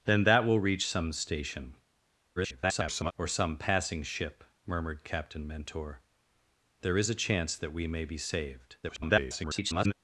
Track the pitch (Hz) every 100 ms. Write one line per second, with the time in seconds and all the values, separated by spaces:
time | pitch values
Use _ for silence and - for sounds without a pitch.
0 | - 104 101 117 117 110 98 95 - 90
1 | 82 78 - 78 73 - 65 - _ _
2 | _ _ _ - 92 - 92 - 80 -
3 | 85 - 85 - 87 78 - 95 - 85
4 | 76 - 80 - - _ - 85 80 76
5 | - 82 78 80 76 78 73 82 76 71
6 | _ _ _ _ _ _ _ _ 95 90
7 | 107 110 - 98 82 - 80 82 82 82
8 | 80 78 - 87 71 65 _ - 82 -
9 | 80 104 65 - 78 90 98 82 101 -